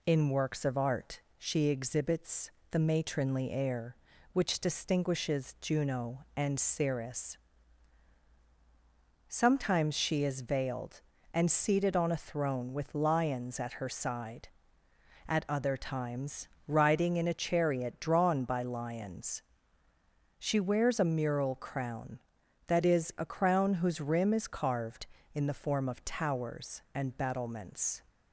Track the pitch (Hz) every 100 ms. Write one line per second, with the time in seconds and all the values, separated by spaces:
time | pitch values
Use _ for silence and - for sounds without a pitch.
0 | - 160 147 135 135 - 143 131 135 117
1 | - - _ _ - 160 147 135 131 156
2 | 139 165 - - - _ _ 165 156 160
3 | 160 - 135 131 131 123 135 123 117 -
4 | _ - - 185 175 - 180 - - 185
5 | 175 175 - 143 135 - - 156 143 127
6 | 117 131 - - 143 139 - - 139 127
7 | 117 - - - _ _ _ _ _ _
8 | _ _ _ _ _ _ _ _ _ _
9 | _ _ _ - 240 269 - 180 156 147
10 | - 151 143 135 120 139 131 117 110 -
11 | _ _ - 170 170 - - 196 196 175
12 | 170 165 - 147 143 131 123 135 139 151
13 | 151 165 160 127 123 127 120 - 131 -
14 | 135 120 113 120 - - _ _ _ _
15 | _ - - 156 - 143 139 135 - 131
16 | 123 120 143 - - - - 151 151 151
17 | 175 175 165 160 - 175 160 131 123 -
18 | 156 165 180 147 123 123 123 120 120 117
19 | 107 - - - _ _ _ _ _ _
20 | _ _ _ _ - 214 185 208 240 233
21 | 170 160 151 143 139 131 - 135 123 117
22 | 123 - _ _ _ _ - 170 175 175
23 | 160 - 165 - 185 185 196 185 175 160
24 | 143 165 196 220 - - 139 123 113 -
25 | - - _ 147 143 139 151 139 131 123
26 | - - 156 131 120 - - - _ 143
27 | 135 123 131 127 120 113 92 - - -
28 | _ _ _